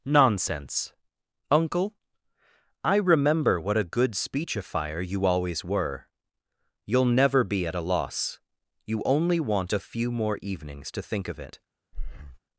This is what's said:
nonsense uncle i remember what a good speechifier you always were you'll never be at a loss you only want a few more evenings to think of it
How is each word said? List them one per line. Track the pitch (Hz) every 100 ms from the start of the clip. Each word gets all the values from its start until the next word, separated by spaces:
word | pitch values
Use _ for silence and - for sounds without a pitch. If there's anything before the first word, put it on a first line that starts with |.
nonsense | 135 147 131 101 - 76 69 - - _ _ _ _ _ _
uncle | 151 165 180 202 _ _ _ _ _ _ _ _ _
i | 139
remember | 196 185 160 139 156 123 90
what | 87 104
a |
good | 87 123 127
speechifier | 104 - 139 165 101 - 82 76 78 90
you | 95 92
always | 90 90 82
were | 85 98 76 67 _ _ _ _ _ _ _ _ -
you'll | 123 127
never | 120 135 135
be | 101 98 82
at |
a | 87
loss | 85 87 71 - - - _ _ _ _ -
you | 110
only | - 143 170 170
want | 131 101 92
a | 101
few | - 117 120
more | 120 107 104
evenings | 101 87 73 71 -
to | -
think | - 104 90
of | 78
it | 69 - _ _ _ - - - - - _